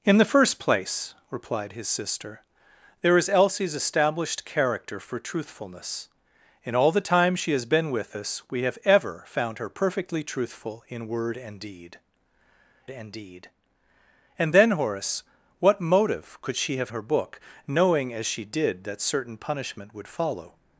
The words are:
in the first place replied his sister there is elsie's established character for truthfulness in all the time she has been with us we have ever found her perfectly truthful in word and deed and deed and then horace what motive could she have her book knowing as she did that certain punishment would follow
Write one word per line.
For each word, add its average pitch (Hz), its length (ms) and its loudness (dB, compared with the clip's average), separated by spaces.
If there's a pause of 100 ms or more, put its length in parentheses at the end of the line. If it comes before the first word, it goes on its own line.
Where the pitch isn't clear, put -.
in 202 140 6
the 220 80 8
first 269 320 4
place - 560 -2 (160)
replied 104 440 -8
his 107 140 -8
sister - 540 -4 (600)
there 175 180 6
is 170 100 0
elsie's 190 460 4
established 156 720 0
character 120 540 -2
for 120 200 -8
truthfulness - 880 -10 (540)
in 117 100 -6
all 131 180 6
the 190 160 -2
time 180 280 4
she 175 160 -4
has 127 140 0
been 156 260 2
with 110 240 -6
us - 340 -6
we 123 140 -2
have 127 200 -4
ever 131 440 4
found 117 320 -4
her 110 100 -6
perfectly 180 540 -2
truthful 113 640 -6
in 117 200 -10
word 117 300 -4
and 107 220 -14
deed 90 400 -16 (920)
and 110 220 -12
deed 95 380 -16 (880)
and 160 160 0
then 214 200 8
horace 110 500 -2 (380)
what 202 200 4
motive 175 600 0
could - 140 -6
she 135 220 -4
have 120 140 -4
her 113 140 -6
book 117 360 -2 (280)
knowing 147 440 2
as 110 140 -6
she 107 200 -6
did 107 400 -2
that 104 160 -6
certain 120 360 -2
punishment 110 560 -8
would 104 140 -12
follow 104 480 -6 (240)